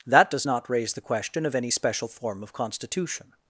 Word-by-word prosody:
That 130 +2 +9
does 140 0 -1
not 125 -3 -1
raise 115 -4 +1
the - - -10
question 160 -1 -2
of 140 -3 -1
any 120 -1 -1
special 115 - +1
form 110 -3 -7
of 105 - -14
constitution. 165 - -4
120 Hz, 205 wpm, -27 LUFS, 115-145 Hz, -, That